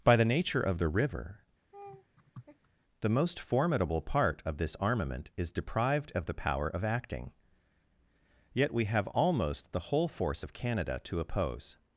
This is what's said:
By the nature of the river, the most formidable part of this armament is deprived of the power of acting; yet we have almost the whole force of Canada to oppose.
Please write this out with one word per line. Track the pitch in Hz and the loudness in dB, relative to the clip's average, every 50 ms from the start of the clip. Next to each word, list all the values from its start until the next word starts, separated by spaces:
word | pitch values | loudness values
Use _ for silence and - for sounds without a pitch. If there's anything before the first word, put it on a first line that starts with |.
| _ | _
By | 120 120 | 8 8
the | 113 117 | 8 8
nature | 113 120 160 185 - - 135 | 4 4 2 0 0 0 0
of | - 95 90 85 | 2 2 2 2
the | 87 | 2
river, | 80 76 101 139 139 - 62 - - 95 - _ _ _ _ _ _ - 403 403 403 392 381 381 _ _ _ _ _ _ - - - 302 _ _ _ _ _ _ _ _ _ | 2 4 2 0 0 -2 -8 -10 -10 -14 -16 _ _ _ _ _ _ -18 -16 -16 -16 -16 -18 _ _ _ _ _ _ _ -18 -18 -18 -20 _ _ _ _ _ _ _ _ _
the | - 107 110 | -2 0 0
most | 131 160 175 - - | 0 0 -2 -4 -10
formidable | - - 120 127 156 175 156 110 92 73 82 80 | -4 0 0 2 2 2 2 0 0 0 0 -2
part | - - - 143 131 87 73 - - | -2 0 2 2 2 2 0 -2 -6
of | 82 78 | -6 -2
this | 71 82 78 - | -2 -2 -2 -2
armament | - 95 104 127 113 80 67 64 64 - - _ | 0 0 0 2 0 0 -2 -4 -6 -8 -10 _
is | - 87 80 | -6 -6 -4
deprived | - 90 78 - - 110 117 131 143 151 147 - - | -4 -6 -6 -2 -2 0 0 2 0 0 -2 -2 -4
of | 90 80 | -4 -4
the | - 80 | -4 -8
power | - - 73 69 69 73 | -4 -2 -2 0 0 -2
of | 80 - 87 98 | -2 -2 -2 -2
acting; | 110 113 123 - - - 62 62 65 - _ _ _ _ _ _ _ _ _ _ _ _ _ _ _ _ _ _ _ _ _ _ _ | 0 -2 -2 -4 -6 -8 -8 -8 -10 -14 _ _ _ _ _ _ _ _ _ _ _ _ _ _ _ _ _ _ _ _ _ _ _
yet | - 120 139 - - | 0 0 0 2 2
we | 117 110 | 0 0
have | 98 117 107 95 - | 2 2 0 0 2
almost | - 117 143 180 175 123 85 73 71 - - - | 0 2 2 2 2 2 2 0 0 -4 -8 -6
the | - 90 - - 143 | -6 -6 -2 0 0
whole | 151 170 | 0 0
force | 156 - - 92 78 67 - | 0 -2 -2 0 0 0 -4
of | - - - | -8 -10 -8
Canada | - - 120 117 104 78 64 64 64 - | -6 -4 -2 0 -2 -2 -2 -4 -6 -6
to | - - 82 | -4 -4 -4
oppose. | 80 - - 104 87 67 60 62 - - - _ _ _ _ | -2 -2 0 0 0 -2 -2 -6 -10 -12 -12 _ _ _ _